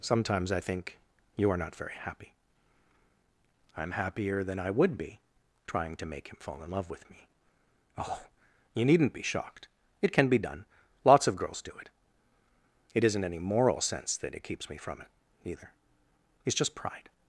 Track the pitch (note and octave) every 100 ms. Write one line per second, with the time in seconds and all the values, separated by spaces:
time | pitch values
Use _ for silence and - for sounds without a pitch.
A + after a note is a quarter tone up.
0 | - A#2 A2 G2 F#2 F#2 - F#2 - -
1 | _ _ _ - G2+ F2 D#2+ - - -
2 | - - - _ _ _ _ _ _ _
3 | _ _ _ _ _ _ _ - F2+ G2
4 | F#2+ A#2 G2 G2 F#2+ F#2 F#2 G#2+ F3+ A#2
5 | D#2 - _ _ _ _ - F#2 E2 E2
6 | E2 C#2+ - D2 - C#2+ D#2 F#2+ F2 -
7 | - - _ _ _ _ _ _ _ -
8 | - - - _ _ _ _ A2+ B2 E3+
9 | C3+ - - - - - - _ _ _
10 | G#3 - C3+ B2 E2+ D2+ - _ _ _
11 | C3 C#3 - F#2 D#2+ - - - - _
12 | _ _ _ _ _ _ _ _ _ A2+
13 | A2 G2+ F#2 E2+ F2+ G#2+ B2+ D#2 - -
14 | - - C#2 C2+ - F2 - D2 - C2+
15 | - _ _ _ - E2 - _ _ _
16 | _ _ _ _ - - D3+ - - -
17 | - _